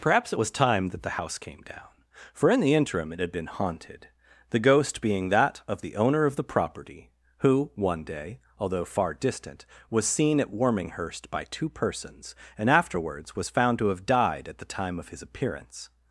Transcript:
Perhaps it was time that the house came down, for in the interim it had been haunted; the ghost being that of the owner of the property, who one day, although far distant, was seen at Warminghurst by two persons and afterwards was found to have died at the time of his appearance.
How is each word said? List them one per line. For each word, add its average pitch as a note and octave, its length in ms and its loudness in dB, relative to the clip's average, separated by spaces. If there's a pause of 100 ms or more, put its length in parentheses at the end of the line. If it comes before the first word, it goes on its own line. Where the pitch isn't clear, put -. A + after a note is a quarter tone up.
Perhaps F#3 320 2
it F3+ 60 -2
was A2 120 2
time G2+ 420 2
that - 120 -10
the - 160 -4
house E2 220 -6
came - 220 -16
down, - 280 -18 (420)
for D#3+ 200 4
in C4 80 6
the D3+ 160 4
interim F2 360 0
it F2 80 -10
had F2 120 -2
been E2 160 -6
haunted; - 640 -6 (420)
the A#2+ 80 2
ghost C3+ 420 4
being F#2+ 280 0
that A2 380 4
of G2+ 140 -6
the F2 140 -10
owner C#3 300 2
of C3+ 100 0
the - 80 -4
property, - 680 -4 (300)
who C#3 340 2
one F2 300 0
day, D#2+ 360 -10 (200)
although F#2 260 -2
far F2 300 0
distant, - 500 -6 (240)
was A2 180 2
seen D3+ 320 2
at B2+ 140 -2
Warminghurst G2 760 -2
by D2+ 140 -4
two - 220 -6
persons - 680 -6 (240)
and A2 100 2
afterwards D#2+ 680 0
was F#2 140 -4
found B2 300 2
to A2+ 80 2
have F#2 180 0
died G#2+ 420 2
at - 120 -14
the - 100 -14
time F2+ 300 -4
of F2 100 -12
his E2+ 140 -14
appearance. - 680 -8 (220)